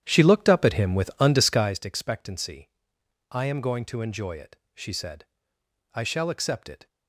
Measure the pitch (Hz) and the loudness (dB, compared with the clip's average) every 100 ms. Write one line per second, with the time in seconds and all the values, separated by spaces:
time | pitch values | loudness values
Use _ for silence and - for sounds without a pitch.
0 | - - 160 208 - 180 113 - 95 95 | 2 6 6 6 6 4 4 2 0 0
1 | 92 - 139 135 - 120 104 95 98 - | -2 2 4 4 2 0 -2 -4 -10 -10
2 | - 110 - 92 - 71 - _ _ _ | -8 -10 -10 -10 -10 -12 -20 _ _ _
3 | _ _ _ 127 135 143 127 120 117 120 | _ _ _ -6 -4 -4 -4 -4 -6 -6
4 | 113 104 95 80 - _ _ - - 95 | -6 -6 -8 -8 -14 _ _ -16 -10 -8
5 | 87 76 _ _ _ _ _ _ _ 120 | -10 -14 _ _ _ _ _ _ _ -8
6 | 117 160 170 160 - 92 - 71 _ _ | -6 -4 -4 -4 -6 -6 -10 -20 _ _